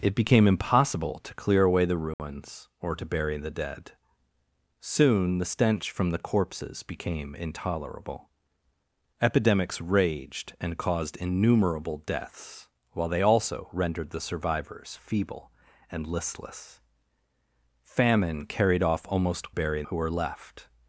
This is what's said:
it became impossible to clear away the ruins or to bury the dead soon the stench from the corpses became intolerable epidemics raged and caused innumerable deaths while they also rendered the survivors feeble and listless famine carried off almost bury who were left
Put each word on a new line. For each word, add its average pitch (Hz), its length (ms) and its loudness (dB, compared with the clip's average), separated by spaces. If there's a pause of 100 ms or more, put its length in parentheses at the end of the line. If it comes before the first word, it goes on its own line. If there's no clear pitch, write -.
it 98 140 2
became 113 320 8
impossible 95 720 2
to - 160 -16
clear 98 280 4
away 90 220 6
the 87 120 0
ruins 76 720 -8 (100)
or 82 160 -4
to - 100 -8
bury 78 320 -2
the 73 140 -6
dead 73 400 -8 (880)
soon 98 580 2
the 90 80 0
stench 110 460 0
from 90 180 0
the 82 80 0
corpses - 640 -4
became 78 540 -8
intolerable 78 960 -6 (920)
epidemics 107 580 2
raged 85 800 0
and 85 200 -4
caused 82 380 -2
innumerable 90 920 2
deaths - 640 -8 (220)
while 82 180 -2
they 87 120 2
also 107 520 2
rendered 85 380 -2
the 80 100 -6
survivors 80 760 -6
feeble - 540 -4 (400)
and 80 140 -6
listless - 760 -8 (1000)
famine 98 640 2
carried 90 360 2
off 80 260 0
almost 90 420 -2
bury 78 380 -2
who 87 80 -4
were 80 140 -2
left - 580 -6 (200)